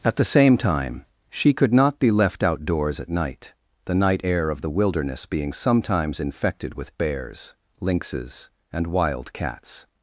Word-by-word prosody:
At - - +2
the - - +3
same 135 -3 +7
time 70 - -2 0.2
she 145 - +3
could 135 -2 +2
not 135 +3 +5
be 125 - +5
left 100 -5 +2
outdoors 75 -2 -1
at - - -9
night, 85 -6 -5 0.3
the 90 - -3
night 95 0 +2
air 90 -3 0
of 75 -2 -4
the 80 - -4
wilderness 80 -8 -1
being 75 -2 -4
sometimes 95 - 0
infected 70 -1 -4
with - - -11
bears, 70 -4 -5 0.3
lynxes, 90 -9 -4 0.2
and 85 0 -3
wild 85 -8 -2
cats. - - -8
85 Hz, 160 wpm, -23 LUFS, 75-100 Hz, 0.3 s, same